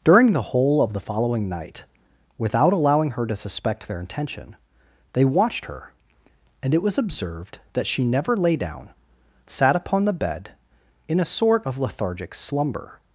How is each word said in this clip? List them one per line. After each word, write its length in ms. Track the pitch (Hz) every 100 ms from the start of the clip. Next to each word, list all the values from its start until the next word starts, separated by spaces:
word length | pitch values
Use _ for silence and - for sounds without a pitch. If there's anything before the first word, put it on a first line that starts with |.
During 300 | - 202 254
the 80 | 160
whole 400 | 98 127 139 147
of 120 | 113
the 60 | 101
following 480 | - 107 120 117 101
night, 360 | 87 80 - - _ _ _ _ -
without 340 | 113 117 151
allowing 380 | 190 143 147 156
her 160 | 120 113
to 80 |
suspect 520 | 104 98 - 117 107 -
their 120 | 87
intention, 560 | 92 - 147 - 65 - _ _ _ _ _
they 120 | 127
watched 400 | 135 151 233 -
her; 280 | - 143 - _ _ _ _ _ _ _
and 100 | 131
it 80 | 160
was 160 | 202 190
observed 640 | 220 - 90 82 90 - _
that 120 | -
she 180 | - -
never 320 | 123 123 165
lay 200 | 226 175
down, 340 | 156 82 71 - _ _ _ _ _ -
sat 260 | - 131
upon 300 | 175 - 196
the 80 | 202
bed 380 | 175 90 78 98 - _ _ _ _ -
in 120 | 170
a 60 |
sort 400 | 175 - 226 220
of 140 | 175 131
lethargic 560 | 127 - 98 87 90
slumber. 680 | - - 143 147 98 - - _